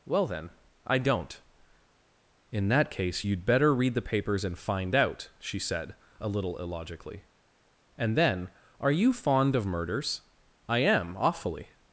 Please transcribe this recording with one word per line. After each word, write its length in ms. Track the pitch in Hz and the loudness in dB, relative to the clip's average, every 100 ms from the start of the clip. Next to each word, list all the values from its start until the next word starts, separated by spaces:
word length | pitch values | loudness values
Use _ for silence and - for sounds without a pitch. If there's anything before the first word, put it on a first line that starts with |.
"Well, 220 | - 175 | 0 0
then, 240 | 160 85 82 - _ _ - | 0 -4 -8 -16 _ _ -2
I 100 | 131 | 0
don't." 420 | 127 110 73 - - _ _ _ _ _ _ _ _ _ _ | 2 0 -2 -14 -20 _ _ _ _ _ _ _ _ _ _
"In 180 | 107 98 | -2 2
that 200 | 127 151 | 2 2
case 340 | - 92 85 | 0 -2 -2
you'd 200 | 101 95 | -2 0
better 300 | 92 127 151 | 4 4 4
read 200 | 127 127 | 4 2
the 160 | 117 - | 0 0
papers 340 | 110 101 101 | -2 0 -2
and 120 | 95 85 | -2 -4
find 380 | - 95 92 | -2 -2 2
out," 360 | 135 110 - - _ | 2 2 -2 -14 _
she 180 | - 95 | -8 -6
said, 380 | - 85 73 - _ - | -4 -4 -6 -14 _ -8
a 80 | 110 | -4
little 280 | 101 92 87 | -2 -2 -6
illogically. 680 | 87 85 82 85 76 - - _ _ _ _ _ _ - | -6 -8 -10 -12 -12 -14 -16 _ _ _ _ _ _ -4
And 200 | 113 117 | 0 2
then: 320 | 165 90 92 - _ _ | 2 0 -6 -12 _ _
"Are 140 | 135 | 0
you 200 | 151 240 | 4 4
fond 440 | 247 147 135 139 131 | 2 2 4 4 2
of 100 | 101 | 0
murders? 540 | 85 85 117 - - _ _ _ _ - | -2 -2 -4 -4 -8 _ _ _ _ -2
I 100 | 120 | 0
am, 380 | 151 196 87 95 | 2 2 -2 0
awfully." 540 | 135 180 95 78 - _ _ | 0 0 -6 -6 -12 _ _